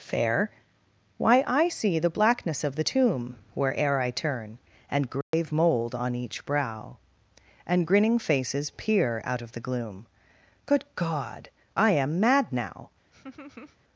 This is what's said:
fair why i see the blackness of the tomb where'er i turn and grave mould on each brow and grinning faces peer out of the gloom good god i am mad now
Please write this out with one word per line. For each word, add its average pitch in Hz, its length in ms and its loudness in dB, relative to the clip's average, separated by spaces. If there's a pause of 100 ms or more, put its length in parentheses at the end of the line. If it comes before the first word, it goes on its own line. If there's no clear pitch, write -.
fair 120 480 0 (680)
why 233 300 4
i 302 220 2
see 180 300 0
the 170 100 2
blackness 208 540 0
of 139 140 -2
the 156 80 -2
tomb 156 560 0 (180)
where'er 139 440 0
i 123 120 0
turn 120 480 -6 (320)
and 143 180 2
grave 156 420 -2
mould 147 440 2
on 123 200 -2
each 123 300 -8
brow 123 540 -4 (680)
and 175 200 2
grinning 208 320 4
faces 143 500 0
peer 135 560 0
out 120 160 -2
of 117 120 -12
the 117 80 -6
gloom 117 440 -4 (640)
good 285 180 2 (120)
god 139 520 -6 (280)
i 214 160 4
am 151 260 2
mad 247 340 2
now 117 380 -6 (1040)